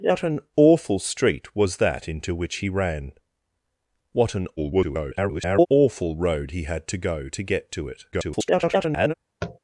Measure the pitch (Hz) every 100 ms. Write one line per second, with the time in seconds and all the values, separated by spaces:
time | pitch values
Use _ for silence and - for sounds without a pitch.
0 | 175 180 170 151 _ - 151 165 - 95
1 | - - 117 71 - 104 101 - 101 71
2 | - 78 - 85 85 - 101 92 92 76
3 | 69 _ _ _ _ _ _ _ _ _
4 | _ - 117 101 90 - 73 92 87 71
5 | 71 78 98 76 87 98 175 139 135 -
6 | 87 80 87 78 71 87 78 82 - 95
7 | 92 80 69 - 98 92 - - 69 65
8 | - 90 85 73 - 175 170 196 165 151
9 | 160 - _ _ - -